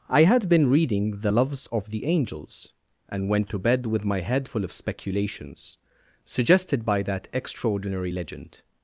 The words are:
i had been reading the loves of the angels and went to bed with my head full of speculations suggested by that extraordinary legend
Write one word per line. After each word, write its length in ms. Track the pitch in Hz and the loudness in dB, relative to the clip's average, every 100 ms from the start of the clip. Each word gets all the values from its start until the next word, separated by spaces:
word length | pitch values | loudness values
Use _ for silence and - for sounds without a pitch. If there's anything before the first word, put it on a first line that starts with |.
| - | 2
i 140 | 135 | 4
had 260 | 165 247 196 | 6 4 4
been 180 | 170 139 | 4 6
reading 540 | 147 151 101 104 101 | 4 4 0 0 0
the 100 | 104 | 2
loves 360 | 107 135 139 - | 2 2 -2 -2
of 220 | 113 104 | -4 -2
the 160 | 107 139 | -4 0
angels 640 | 175 117 78 - - - _ _ _ _ | 0 0 -6 -10 -10 -10 _ _ _ _
and 180 | 101 98 | -4 0
went 220 | 104 101 | 0 0
to 80 | 104 | -2
bed 280 | 113 127 120 | 0 0 0
with 200 | 107 101 | -2 0
my 160 | 98 | -2
head 260 | 87 131 | 0 -2
full 180 | 131 113 | -2 -4
of 80 | 92 | -4
speculations 1080 | - - 95 101 95 101 - 73 - - - _ _ _ _ | -4 -6 -6 -4 -2 -2 -6 -12 -10 -10 -12 _ _ _ _
suggested 640 | - - 120 185 - 131 | -4 0 4 4 4 -2
by 160 | 110 101 | 0 0
that 240 | 101 98 - | 0 -4 -4
extraordinary 800 | - - - 117 101 98 95 92 | -6 -6 -4 -2 -2 -2 -4 -2
legend 520 | 90 85 73 69 - _ _ | -4 -6 -10 -14 -18 _ _